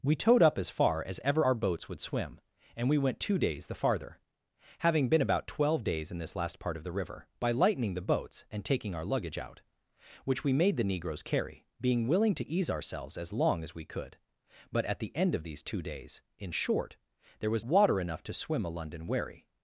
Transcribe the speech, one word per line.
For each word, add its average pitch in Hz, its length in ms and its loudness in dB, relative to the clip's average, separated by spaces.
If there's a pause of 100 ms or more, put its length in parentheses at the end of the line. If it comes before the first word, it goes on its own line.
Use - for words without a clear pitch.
We 147 120 4
towed 226 260 6
up - 160 8
as 92 140 -2
far 82 320 2
as - 200 -4
ever 143 220 2
our 127 120 4
boats 101 340 0
would 87 100 -8
swim, 80 400 -4 (380)
and 120 120 0
we 151 80 4
went 135 220 0
two 202 180 0
days 82 300 0
the - 80 -6
farther 101 440 0 (600)
having 156 300 2
been 156 120 4
about 98 260 2
twelve 147 360 0
days 82 280 -2
in 87 80 -6
this 82 160 -4
last 85 240 -4
part 82 180 -4
of 78 60 -10
the 85 80 -6
river - 360 -6 (120)
by 120 120 2
lightening 131 440 2
the 90 80 -4
boats 95 480 -2
and 104 120 -6
taking 110 320 -2
our 80 80 -4
luggage 90 360 -4
out, 58 220 -12 (640)
which 131 200 0
we 139 80 4
made 165 240 4
the 117 80 2
negroes 87 380 -2
carry, - 420 -4 (160)
being 120 260 2
willing 196 280 2
to - 120 -4
ease 175 220 0
ourselves 73 480 -4
as 85 160 -4
long 110 300 2
as 78 120 -10
we 82 80 -8
could; 67 340 -8 (540)
but 117 140 -2
at 104 140 -4
the 104 180 -6
end 165 180 2
of 82 80 -2
these 78 200 -8
two 95 180 -4
days, 71 400 -8 (160)
in 92 140 -8
short, - 460 -2 (420)
there 107 120 0
was 110 140 0
water 143 340 4
enough 85 240 -2
to - 120 -8
swim 139 300 -2
a 85 40 -2
London 82 380 -6
wherry. 95 400 -4 (160)